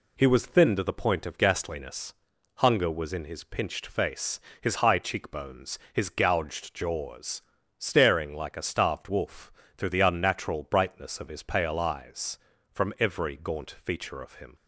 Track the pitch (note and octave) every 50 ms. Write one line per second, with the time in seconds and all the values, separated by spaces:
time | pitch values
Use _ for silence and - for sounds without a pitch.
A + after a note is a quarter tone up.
0 | _ _ _ - - C3 B2 A#2+ - - - F3+ E3+ C3+ G2+ F2+ F#2 G2 F2+ -
1 | - A#2 G2 E2 - F2 - - G2+ G2 F2+ - - - D#2+ D2 C2+ C2 - -
2 | - - _ _ _ _ _ _ _ _ _ - - B2+ A#2 G2+ F2 E2 D#2 D#2+
3 | E2 D2+ F#2 F2 D#2 D2+ E2 D2+ - _ - - G#2+ - - - - - - -
4 | G2 D#2 C2+ - - - - - _ - - _ - A#2+ G#2 - - A2+ G2+ F2+
5 | - - - G2+ - - - D2+ C#2 C2+ B1+ B1 C2+ - - - - - _ -
6 | G#2 F#2 _ - G2 F#2 F2+ E2 D#2+ D#2 - - - - _ - F2+ E2+ E2+ D#2
7 | C#2+ B1+ A#1 A#1 - - - - _ _ _ _ _ _ _ _ - - - D3+
8 | C3 A#2 F#2 E2 D#2 C#2+ D2 D2+ D#2 D2 - D#2+ D2+ - - - G2+ E2+ D#2 -
9 | _ - G2 G2 E2 - - - - - - _ - _ _ - G2+ F#2 F2 F#2
10 | G2 F#2 F2 E2+ F2+ F#2+ F#2+ - - - E2+ D2+ C#2+ _ - F#2+ F#2+ F#2 _ -
11 | C#2+ - - - - D#2+ D#2 D2 - - - G2 F2 D#2+ D#2+ E2 E2+ E2 D2+ C#2
12 | B1+ B1 - - - - - _ _ _ _ _ _ _ _ - G2 G2 - -
13 | A#2 G2+ - - E2+ D2+ C#2 C#2+ D#2+ F2 E2 D2+ C2 - - - _ - F2 -
14 | - - - C2+ C2 - - - C#2+ B1 - _ _